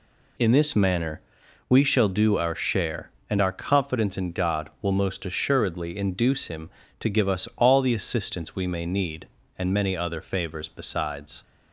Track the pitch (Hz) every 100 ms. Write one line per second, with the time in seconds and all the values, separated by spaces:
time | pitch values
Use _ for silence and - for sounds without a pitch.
0 | _ _ _ - 117 131 151 107 98 90
1 | 80 78 _ _ _ _ _ 127 143 135
2 | 104 95 107 95 85 82 - 98 82 80
3 | - _ _ 104 95 - - 143 135 117
4 | 107 - 90 85 87 80 76 _ 101 98
5 | 98 - 92 - - 139 101 85 85 98
6 | 98 92 120 135 - 80 80 - _ _
7 | 113 104 98 92 - - 123 135 131 113
8 | - 117 - 90 78 - 90 87 85 98
9 | 90 78 - _ _ - 92 101 98 90
10 | 85 82 - 95 85 80 76 - - 85
11 | 76 73 73 - _ _ _